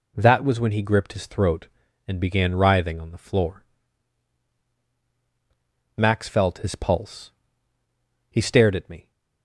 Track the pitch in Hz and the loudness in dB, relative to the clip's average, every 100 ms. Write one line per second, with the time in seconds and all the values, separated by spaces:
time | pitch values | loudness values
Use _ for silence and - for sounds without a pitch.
0 | _ - 113 123 139 117 117 107 101 101 | _ 2 4 4 0 -2 -2 -2 0 0
1 | - 101 - - 92 80 - _ _ _ | 0 -14 -10 0 0 0 -8 _ _ _
2 | - 92 92 95 90 90 95 95 85 82 | -10 -4 -2 0 0 2 4 2 0 -8
3 | 80 85 - 95 82 - _ _ _ _ | -12 -18 -6 -4 -4 -8 _ _ _ _
4 | _ _ _ _ _ _ _ _ _ _ | _ _ _ _ _ _ _ _ _ _
5 | _ _ _ _ _ _ _ _ _ - | _ _ _ _ _ _ _ _ _ 0
6 | 110 110 - 110 92 - - - - 87 | 0 0 -2 0 0 -2 -10 -6 -2 -2
7 | - - - _ _ _ _ _ _ _ | -4 -20 -20 _ _ _ _ _ _ _
8 | _ _ _ 117 - 127 107 92 - 85 | _ _ _ -6 2 4 4 0 -10 -20
9 | _ _ _ _ | _ _ _ _